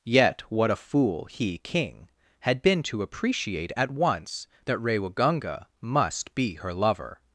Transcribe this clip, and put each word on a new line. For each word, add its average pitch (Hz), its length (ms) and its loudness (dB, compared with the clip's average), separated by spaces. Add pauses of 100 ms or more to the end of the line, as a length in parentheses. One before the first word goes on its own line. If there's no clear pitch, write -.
Yet 117 460 6
what 110 220 2
a 101 40 2
fool 110 500 0
he, 92 340 -4
King, 87 480 -4 (320)
had 127 220 0
been 190 220 4
to 107 180 -4
appreciate 95 720 -4
at 127 160 0
once 139 560 -2 (200)
that 123 120 -2
Rewa 110 320 0
Gunga 120 580 -2 (120)
must 113 540 -2
be 120 220 -2
her 90 180 -6
lover. 90 460 -2 (140)